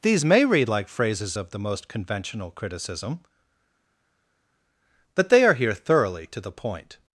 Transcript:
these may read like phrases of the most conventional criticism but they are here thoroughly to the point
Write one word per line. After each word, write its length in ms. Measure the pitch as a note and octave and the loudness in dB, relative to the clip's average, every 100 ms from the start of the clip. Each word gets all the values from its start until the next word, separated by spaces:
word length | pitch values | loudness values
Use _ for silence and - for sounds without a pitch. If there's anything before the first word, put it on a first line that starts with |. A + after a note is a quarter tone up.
these 240 | A3 G#3 | 2 2
may 200 | D3+ G#3 | 4 4
read 220 | C#4+ F3 A#2 | 4 2 2
like 200 | G#2+ G2 | 0 -4
phrases 500 | - A2+ G2+ G#2 | -2 -2 -2 -6
of 160 | G#2 F2+ | -8 -8
the 80 | G2+ | -8
most 300 | G#2 G2+ - | -6 -6 -8
conventional 640 | A2 F#2+ G#2 - A2 F2+ | -10 -6 -8 -8 -10 -12
criticism 720 | - G2+ F2 - E2+ G2+ E3+ _ _ _ _ _ _ _ _ _ _ _ _ _ _ _ _ _ _ _ | -10 -10 -10 -10 -10 -10 -10 _ _ _ _ _ _ _ _ _ _ _ _ _ _ _ _ _ _ _
but 140 | - F#3 | -2 4
they 160 | B3 | 6
are 80 | A#3+ | 6
here 220 | C3 A#2 | 4 0
thoroughly 520 | G2+ - D#3+ G#2 F2 E2 | -2 2 2 2 -4 -12
to 120 | A2+ | -12
the 120 | G2 | -12
point 440 | - A#2 E2+ - - _ | -10 -10 -10 -14 -20 _